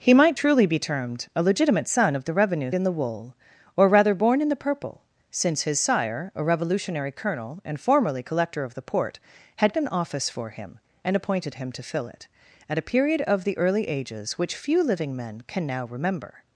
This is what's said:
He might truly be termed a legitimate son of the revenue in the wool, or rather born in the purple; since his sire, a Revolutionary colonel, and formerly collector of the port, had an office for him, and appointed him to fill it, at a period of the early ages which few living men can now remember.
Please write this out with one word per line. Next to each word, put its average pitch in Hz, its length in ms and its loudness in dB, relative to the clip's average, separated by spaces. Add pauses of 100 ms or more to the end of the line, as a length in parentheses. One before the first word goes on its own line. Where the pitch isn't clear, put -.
He 247 120 8
might 294 200 6
truly 285 320 4
be 160 140 0
termed 123 560 -6
a 170 80 2
legitimate 196 460 2
son 180 260 2
of 131 80 -4
the 165 100 -4
revenue 165 420 0
in 185 80 0
the 190 80 2
wool, 120 420 -4 (440)
or 190 120 6
rather 208 240 6
born 233 300 2
in 302 60 0
the 277 140 -2
purple; - 380 -6 (300)
since 165 320 -2
his 147 180 0
sire, 151 540 -2
a 151 80 -4
Revolutionary 165 680 0
colonel, 147 540 -6
and 147 160 -6
formerly 208 400 2
collector 160 420 -2
of 120 120 -8
the 131 80 -10
port, - 360 -2 (380)
had 214 180 2
an 311 140 -2
office 165 400 -4
for 113 220 -8
him, 101 280 -14 (240)
and 196 140 0
appointed 185 380 -4
him 127 180 -8
to 131 100 -12
fill 131 240 -6
it, - 220 -20 (400)
at 151 100 0
a - 100 -8
period 294 340 2
of 196 200 0
the 202 140 -2
early 190 320 0
ages 113 480 -6
which 170 180 -4
few 330 260 0
living 165 320 -2
men 117 360 -8
can 170 180 -4
now 127 180 -4
remember. 131 500 -6 (200)